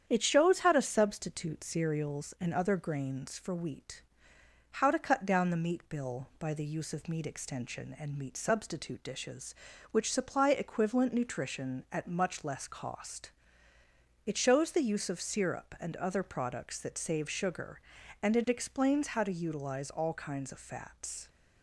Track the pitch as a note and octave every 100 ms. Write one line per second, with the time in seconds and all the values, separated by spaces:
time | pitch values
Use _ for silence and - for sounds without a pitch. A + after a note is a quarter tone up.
0 | _ A#3 - C#4+ E4+ F#4 F4+ D4+ - -
1 | G#3 - F3+ - E3 D#3 - E3 D#3+ D3+
2 | D3 C#3+ - - F3 F3 F3+ F#3+ - D3
3 | C3+ C3+ C#3 - - F3 E3+ C3+ - -
4 | _ _ - - - _ _ - C#4 D#4
5 | - B3+ G3 F#3 F3+ E3+ E3+ F3 - D3+
6 | C3 B2 C3+ - D#3+ D3+ D3+ D#3+ D3+ D#3
7 | - D#3+ D3+ - - C3 A#2+ - B2+ C3+
8 | D3+ C#3+ C3+ - - C3 - E3 - B2+
9 | - C3 - B2 - - - - - A3
10 | - - B3+ C#4 C#4 C#4+ - - G#3+ B3+
11 | B3+ A#3+ A#3+ - C3 - C3 C3 - F3
12 | - F3 F#3 - D3+ C3+ - - B2+ B2
13 | - - - _ _ _ - _ _ _
14 | _ _ - - C4 C4+ D#4+ F4+ B3 G#3
15 | - F3 - G#3+ F3+ C3 - - F3 -
16 | F#3 G3 F3+ - B2 A#2+ - - C3 -
17 | - D#3 D3+ - F#3+ E3 - - - -
18 | - - G#3 A3+ A#3 A#3+ - - C4+ C#4+
19 | D4 A#3 G3 E3+ E3+ D#3 C#3 C3+ C#3 -
20 | D#3+ D#3+ - C#3 C3+ D#3 - B2+ - -
21 | - - - _ _ _